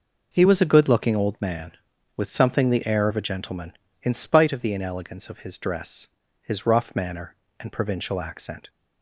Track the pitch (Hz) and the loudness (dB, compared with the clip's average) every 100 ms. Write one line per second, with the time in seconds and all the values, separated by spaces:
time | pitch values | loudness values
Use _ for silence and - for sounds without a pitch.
0 | _ _ _ - 185 190 156 151 147 117 | _ _ _ 4 4 4 6 6 6 2
1 | 120 107 104 104 95 82 82 _ _ _ | 2 0 0 -2 -6 -6 -10 _ _ _
2 | _ - 101 - 127 143 127 123 113 107 | _ -6 -4 2 2 4 2 0 0 0
3 | 104 107 98 95 - 92 87 _ _ _ | 0 -2 -4 -8 -6 -10 -10 _ _ _
4 | 123 120 - 160 160 127 113 98 92 90 | -4 -2 2 4 4 0 -4 -4 -4 -6
5 | 90 95 - 101 95 - 98 82 82 - | -10 -12 -12 -12 -12 -6 -4 -4 -6 -8
6 | - _ _ _ - 104 - 113 - 107 | -8 _ _ _ -8 -4 2 2 2 -6
7 | 90 87 85 _ _ _ 107 - 104 92 | -6 -8 -12 _ _ _ -10 -6 -4 -4
8 | - 92 82 - - 80 - _ _ _ | -4 -6 -6 -10 -10 -12 -18 _ _ _